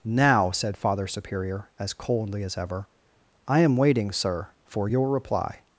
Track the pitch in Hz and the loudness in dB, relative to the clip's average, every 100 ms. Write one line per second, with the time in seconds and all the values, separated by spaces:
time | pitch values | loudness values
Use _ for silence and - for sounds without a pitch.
0 | 110 120 143 117 92 - 110 101 107 98 | 0 4 6 6 2 0 -4 -2 0 0
1 | 95 - - 98 95 98 - _ 101 - | -4 -8 -6 -6 -4 -6 -10 _ -10 -8
2 | - 120 107 104 95 92 90 92 101 _ | -2 -2 -2 -6 -6 -6 -6 -6 -8 _
3 | _ _ _ _ - 147 165 127 143 120 | _ _ _ _ 0 4 4 4 4 2
4 | 101 92 98 87 - _ _ 110 104 127 | 0 -2 -2 -4 -8 _ _ -4 0 0
5 | 135 135 135 101 80 - _ | 0 -2 -2 -2 -2 -10 _